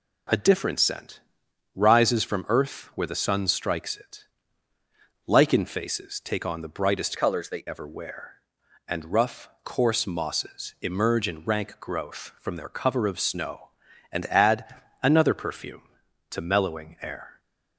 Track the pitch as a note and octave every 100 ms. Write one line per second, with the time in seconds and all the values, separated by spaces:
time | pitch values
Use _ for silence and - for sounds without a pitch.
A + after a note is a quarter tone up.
0 | _ _ - G#2+ F#3 G3 F2+ D2 - D#2+
1 | - - _ _ _ _ _ - G#2+ A#2
2 | A#2 A2+ - G2 - A#2+ C#3 - - -
3 | E2+ F2 - G2 F#2+ - G#2 E2+ - -
4 | - - _ _ _ _ _ _ _ _
5 | _ _ - A2+ D3+ A#2 F2+ F#2 - -
6 | - - - G2 F#2 E2 D#2+ - G2 G2
7 | - - B2 F#2 E2+ F2 - D#2 D2+ E2+
8 | E2 - - _ _ _ _ _ - E2+
9 | D#2+ G#2 B2+ - - _ - - A#2+ G#2+
10 | - E2+ D#2 - - - - _ F#2 F#2+
11 | A2 A#2 G#2 D#2+ F2+ G#2+ G2+ - - E2+
12 | D2+ - - _ - E2+ D2+ - C3 B2+
13 | G#2 F2+ - F2+ D2+ - - _ _ -
14 | _ F2+ - F#2 G#2 A2+ - - _ _
15 | C3 D#3 D3 G#2+ - - D2+ - _ _
16 | _ _ _ - E2+ G2+ F#2 D#2+ D#2+ E2
17 | D#2 - - _ _ _ _